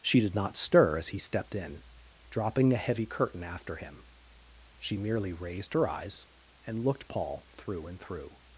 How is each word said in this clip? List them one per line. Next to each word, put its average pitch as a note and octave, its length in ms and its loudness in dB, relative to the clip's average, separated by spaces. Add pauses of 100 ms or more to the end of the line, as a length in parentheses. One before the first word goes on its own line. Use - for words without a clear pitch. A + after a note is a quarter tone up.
She - 180 6
did G2+ 160 2
not G2+ 220 0
stir G2 400 6
as E2 120 0
he G2 100 -4
stepped - 360 -2
in, D#2 280 -8 (460)
dropping A#2 400 2
the B2 80 4
heavy A2+ 280 0
curtain G#2+ 380 -2
after E2+ 320 -8
him. D2 280 -14 (720)
She - 200 -4
merely G2+ 360 -2
raised F2 400 -8
her D#3 160 2
eyes, - 380 -8 (380)
and A2+ 200 -4
looked C3+ 240 0
Paul D#2 420 -4
through E2+ 360 -8
and F2+ 120 -12
through. D#2+ 360 -10 (240)